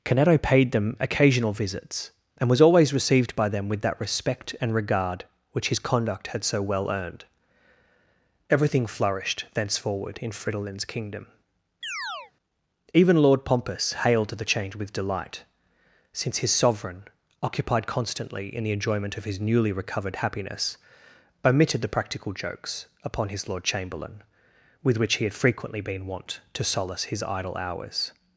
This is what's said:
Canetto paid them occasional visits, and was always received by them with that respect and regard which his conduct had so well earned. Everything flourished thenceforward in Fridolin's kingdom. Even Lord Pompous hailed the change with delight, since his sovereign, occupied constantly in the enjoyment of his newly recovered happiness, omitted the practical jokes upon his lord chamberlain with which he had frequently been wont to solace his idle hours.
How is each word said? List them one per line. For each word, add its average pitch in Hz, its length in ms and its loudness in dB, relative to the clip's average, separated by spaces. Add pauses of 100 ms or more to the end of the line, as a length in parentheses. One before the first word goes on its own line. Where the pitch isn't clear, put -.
Canetto 151 360 6
paid 131 300 6
them 107 280 0
occasional 123 540 4
visits, - 580 -6 (260)
and 120 120 2
was 123 120 6
always 160 320 10
received 131 420 2
by 110 120 2
them 101 220 -2
with 104 120 -2
that - 180 -2
respect - 600 -4
and 113 140 0
regard 98 520 -2 (260)
which - 180 -4
his 120 100 0
conduct 113 480 -2
had - 160 -6
so 107 180 -2
well 98 280 -2
earned. 95 360 -6 (1200)
Everything 143 380 2
flourished 98 640 -2
thenceforward 101 680 -4
in 117 100 -6
Fridolin's 101 540 -6
kingdom. 104 420 -10 (1700)
Even 170 280 6
Lord 139 240 6
Pompous - 480 -2
hailed 113 360 2
the 110 160 -8
change 98 300 -4
with 104 180 -8
delight, 95 500 -6 (720)
since - 240 -6
his - 160 -2
sovereign, 104 500 0 (400)
occupied - 440 -2
constantly 110 680 -6
in 120 80 -4
the 107 80 0
enjoyment 104 460 -2
of 98 80 -10
his 98 160 -6
newly 110 320 4
recovered 95 440 -4
happiness, - 600 -6 (680)
omitted 131 360 4
the 107 80 -4
practical - 440 -4
jokes - 540 -10 (160)
upon 107 260 -4
his 98 180 -8
lord 92 160 -6
chamberlain 92 600 -6 (580)
with 123 160 2
which 110 180 2
he 117 100 -2
had 101 80 -2
frequently - 480 0
been 98 260 -8
wont 92 320 -10 (140)
to - 100 -4
solace 90 420 -2
his 107 180 -6
idle 92 340 -6
hours. 92 560 -6 (240)